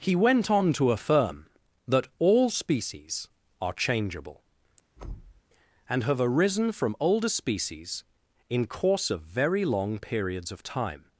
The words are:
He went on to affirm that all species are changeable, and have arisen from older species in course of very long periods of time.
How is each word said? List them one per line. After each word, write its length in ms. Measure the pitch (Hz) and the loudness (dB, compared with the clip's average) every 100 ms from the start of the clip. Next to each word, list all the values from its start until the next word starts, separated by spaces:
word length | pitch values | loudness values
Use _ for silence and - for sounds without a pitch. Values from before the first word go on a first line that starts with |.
He 140 | - | 2
went 340 | 180 226 262 208 | 4 4 4 4
on 240 | 202 185 | 2 4
to 160 | 143 131 | 4 2
affirm 560 | 110 - 151 107 73 - _ _ _ - | 2 4 4 2 -4 -18 _ _ _ 0
that 200 | 127 - _ | 0 0 _
all 320 | 170 233 247 | 4 6 4
species 760 | - - 135 - 76 78 - - _ _ _ | 0 -2 -2 -2 -12 -10 -10 -10 _ _ _
are 100 | 90 | -6
changeable, 720 | - - 117 104 80 71 71 _ _ _ _ _ - - - - - _ _ _ _ - | -2 -2 0 -2 -6 -12 -18 _ _ _ _ _ -16 -14 -12 -16 -20 _ _ _ _ -4
and 140 | 127 | -2
have 140 | 117 131 | 0 0
arisen 540 | 123 131 196 190 226 | 2 2 2 2 -2
from 240 | - 113 107 | 0 -2 0
older 280 | 160 214 214 | 0 2 0
species 760 | - - 101 - 80 85 - _ _ _ _ _ | -2 -4 -4 -6 -10 -12 -12 _ _ _ _ _
in 180 | 123 120 | -2 -2
course 440 | - 185 196 - | 0 0 0 -2
of 120 | 90 | -6
very 420 | 80 98 147 196 | -4 -2 0 0
long 340 | 185 101 98 107 | 0 0 -2 -4
periods 540 | - 113 95 92 87 | -4 -4 -2 -4 -8
of 100 | 92 | -12
time. 440 | - 135 107 73 _ | -8 -4 -4 -8 _